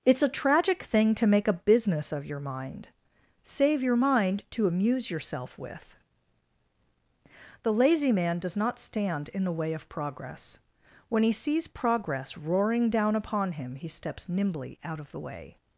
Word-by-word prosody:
It's 260 Hz, +3 st, +5 dB
a -, -, +6 dB
tragic 310 Hz, +8 st, +3 dB
thing 220 Hz, 0 st, +3 dB
to 225 Hz, +1 st, +2 dB
make 205 Hz, +1 st, +4 dB
a 210 Hz, -, +5 dB
business 200 Hz, -4 st, +3 dB
of 145 Hz, -2 st, -5 dB
your 145 Hz, -1 st, -7 dB
mind. 135 Hz, -1 st, -9 dB, 0.5 s
Save 285 Hz, -1 st, +1 dB
your 250 Hz, -1 st, +3 dB
mind 235 Hz, -7 st, +3 dB
to 220 Hz, -, 0 dB
amuse 215 Hz, +6 st, +1 dB
yourself 140 Hz, -5 st, -6 dB
with. -, -, -13 dB, 1.7 s
The 225 Hz, -, +1 dB
lazy 270 Hz, +5 st, +4 dB
man 175 Hz, -4 st, +1 dB
does 180 Hz, +1 st, -5 dB
not 230 Hz, +4 st, -1 dB
stand 170 Hz, -9 st, -3 dB
in 195 Hz, -1 st, -3 dB
the 180 Hz, -, -1 dB
way 160 Hz, -1 st, -3 dB
of 155 Hz, -, -9 dB
progress. 145 Hz, -4 st, -7 dB, 0.5 s
When 225 Hz, -2 st, +2 dB
he 225 Hz, +1 st, +4 dB
sees 295 Hz, +9 st, -1 dB
progress 195 Hz, -, -2 dB
roaring 200 Hz, +8 st, +1 dB
down 215 Hz, -1 st, +2 dB
upon 210 Hz, -3 st, -2 dB
him 130 Hz, -6 st, -8 dB
he 145 Hz, +5 st, -9 dB
steps 160 Hz, +3 st, -6 dB
nimbly 180 Hz, -6 st, -3 dB
out 160 Hz, -2 st, -7 dB
of 145 Hz, -, -14 dB
the -, -, -9 dB
way. -, -, -11 dB
205 Hz, 165 wpm, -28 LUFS, 160-235 Hz, 1.7 s, a